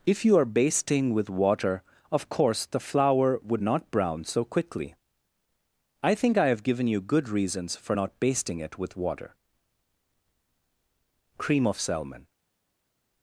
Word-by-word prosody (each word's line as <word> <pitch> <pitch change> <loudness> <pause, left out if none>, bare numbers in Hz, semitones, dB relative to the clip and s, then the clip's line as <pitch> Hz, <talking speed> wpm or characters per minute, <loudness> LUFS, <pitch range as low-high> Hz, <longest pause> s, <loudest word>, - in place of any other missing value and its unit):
If 195 +5 +1
you 215 -3 +8
are - - +5
basting 130 +2 +2
with 105 -2 -1
water 95 -1 +1 0.3
of - - -1
course - - +1
the - - -4
flour 130 -2 +3
would 115 -1 -2
not 115 +10 -1
brown 85 -7 -1
so 120 +7 -1
quickly. 170 +7 -4 1.1
I 200 - +4
think 230 0 +2
I 195 - +5
have 120 -5 +1
given 125 0 0
you 105 -3 0
good 140 +6 0
reasons 95 -4 -2
for 105 - -4
not 100 -1 -4
basting 125 -9 0
it 80 +4 -10
with 90 0 -7
water. 90 -1 -6 2.0
CREAM 140 -5 +2
OF 100 -1 -1
SALMON. 65 -4 -5
115 Hz, 145 wpm, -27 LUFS, 95-135 Hz, 2.0 s, you